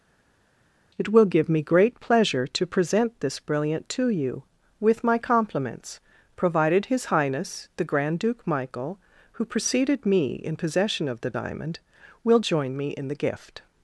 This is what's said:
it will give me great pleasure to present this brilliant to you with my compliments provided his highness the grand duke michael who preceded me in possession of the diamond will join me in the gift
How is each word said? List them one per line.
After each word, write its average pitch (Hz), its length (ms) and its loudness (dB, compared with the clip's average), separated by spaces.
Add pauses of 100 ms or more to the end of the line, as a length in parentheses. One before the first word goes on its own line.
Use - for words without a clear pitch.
(960)
it 196 140 -4
will 220 160 8
give 165 240 2
me 156 140 2
great 185 360 4
pleasure 196 460 2
to - 220 -4
present 208 520 0
this 139 200 -4
brilliant 151 500 -4
to 254 200 -2
you 135 340 -2 (360)
with 220 240 2
my 233 140 2
compliments 220 840 -2 (360)
provided 170 500 2
his 262 200 -2
highness 147 640 -2 (100)
the 175 60 -2
grand 151 360 -2
duke 233 260 -2
michael 139 540 -4 (320)
who 226 140 -6
preceded 254 600 -2
me 185 300 2
in 156 200 -6
possession 180 520 -2
of 120 140 -6
the 127 100 -4
diamond 120 500 -8 (460)
will 233 140 6
join 143 380 0
me 139 140 -4
in 139 180 -8
the 143 80 -6
gift - 460 -6 (220)